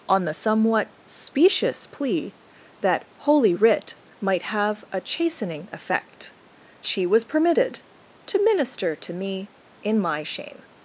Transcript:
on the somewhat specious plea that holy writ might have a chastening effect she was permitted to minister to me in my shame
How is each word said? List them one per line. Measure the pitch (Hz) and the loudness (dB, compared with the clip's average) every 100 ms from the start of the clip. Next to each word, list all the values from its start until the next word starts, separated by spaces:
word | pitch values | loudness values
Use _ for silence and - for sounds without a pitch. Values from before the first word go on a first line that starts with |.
| - | 2
on | 190 | 0
the | 170 | 0
somewhat | 151 214 220 226 220 - - - | -2 0 2 2 0 -2 -12 -12
specious | - - 262 359 - 175 - - | -8 -6 4 4 4 0 -4 -12
plea | - 277 170 180 - - - - - | -6 -2 -2 -4 -14 -20 -20 -20 -4
that | 196 165 - - | -2 -2 -4 -6
holy | - 294 220 | 2 4 4
writ | 175 226 196 - - - - | 4 4 4 -2 -16 -20 -6
might | 196 185 | -2 -2
have | - 208 208 214 - | -2 -2 -2 -4 -6
a | 190 | -8
chastening | - - 339 - 190 156 190 | -6 -2 -2 -2 -6 -6 -12
effect | - - - - - - - - - - - | -16 -4 -4 -4 -16 -16 -16 -20 -20 -20 -12
she | - - | -6 -2
was | 180 220 | 2 2
permitted | 226 311 339 277 - - - - - - - | 2 2 2 2 0 -4 -20 -20 -20 -18 -4
to | 403 | 2
minister | 403 403 262 - 180 | 2 2 0 -2 -4
to | 156 - | -4 -8
me | 175 196 190 202 - - - | -6 -6 -6 -10 -18 -20 -8
in | 208 220 | -2 0
my | 180 151 | 0 -2
shame | 151 - - - - - | -6 -8 -10 -16 -20 -20